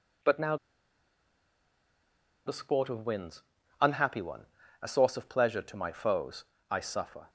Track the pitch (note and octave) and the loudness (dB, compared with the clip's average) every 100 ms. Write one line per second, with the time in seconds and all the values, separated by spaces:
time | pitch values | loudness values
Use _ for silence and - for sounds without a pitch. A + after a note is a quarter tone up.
0 | _ _ - C#3+ D#3 D#3 _ _ _ _ | _ _ 2 2 0 -2 _ _ _ _
1 | _ _ _ _ _ _ _ _ _ _ | _ _ _ _ _ _ _ _ _ _
2 | _ _ _ _ - - - C#3 C3+ A2+ | _ _ _ _ -10 -10 0 0 0 -2
3 | A2 G#2 E2+ - _ _ _ _ C#3+ C#3+ | -4 -4 -6 -14 _ _ _ _ 2 4
4 | C#3 A2+ E2+ B1+ - _ - _ C3+ - | 0 0 -6 -10 -16 _ -20 _ -2 4
5 | B2+ - - C3 A#2+ G#2 - G2+ F2 - | 4 4 -4 2 2 2 -8 -8 -8 -2
6 | A2+ F#2 C2 - - _ _ F#2+ - G#2 | 0 0 -2 -12 -18 _ _ -4 -2 -6
7 | F2+ E2 - | -6 -12 -18